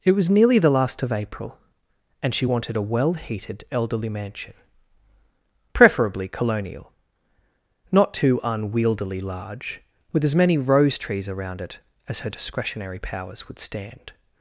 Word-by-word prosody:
It 185 - +6
was 195 -2 +2
nearly 230 +4 +7
the 160 -8 +5
last 130 -1 +1
of 125 - -2
April, 105 -1 -7 0.6
and 135 - 0
she 130 - +1
wanted 120 -2 -1
a 105 -1 -3
well 130 +9 +1
heated 110 - -9
elderly 115 -3 -2
mansion, 105 -1 -9 1.2
preferably 95 -5 +6
Colonial, 110 -3 -5 1.0
not 195 +1 +5
too 130 -3 +3
unwieldily 110 -3 -2
large, 95 -1 -9 0.3
with 160 - +1
as 150 0 +2
many 180 -2 +5
rose 135 0 +4
trees 100 -2 -5
around 95 -1 -8
it - - -12 0.3
as - - -2
her - - -5
discretionary 95 -4 -6
powers 95 -1 -9
would - - -15
stand. - - -6
115 Hz, 140 wpm, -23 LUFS, 100-140 Hz, 1.2 s, nearly